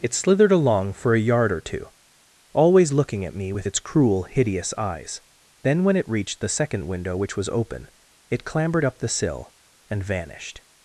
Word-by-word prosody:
It 120 Hz, 0 st, -2 dB
slithered 200 Hz, +2 st, +5 dB
along 110 Hz, -, +3 dB
for 115 Hz, +3 st, 0 dB
a 115 Hz, -, +5 dB
yard 120 Hz, -1 st, +2 dB
or 80 Hz, -, -3 dB
two, -, -, -9 dB, 0.7 s
always 175 Hz, +2 st, +6 dB
looking 135 Hz, -8 st, 0 dB
at 90 Hz, -, -9 dB
me 95 Hz, 0 st, -6 dB
with 100 Hz, 0 st, -5 dB
its 100 Hz, -, 0 dB
cruel, 110 Hz, -, +2 dB
hideous 100 Hz, -5 st, -1 dB
eyes, -, -, -6 dB, 0.4 s
then, 145 Hz, +8 st, +2 dB
when 195 Hz, 0 st, +4 dB
it 185 Hz, -, -1 dB
reached 105 Hz, -3 st, -4 dB
the 105 Hz, -, -3 dB
second 150 Hz, -10 st, -2 dB
window, 90 Hz, 0 st, -6 dB
which 100 Hz, +1 st, -4 dB
was 100 Hz, -, -3 dB
open 110 Hz, -, -5 dB, 0.4 s
it -, -, -3 dB
clambered 160 Hz, 0 st, -1 dB
up 130 Hz, -1 st, -1 dB
the 115 Hz, -, -4 dB
sill -, -, -3 dB, 0.3 s
and 100 Hz, -3 st, -5 dB
vanished. 95 Hz, -3 st, -8 dB
115 Hz, 190 wpm, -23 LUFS, 95-150 Hz, 0.7 s, always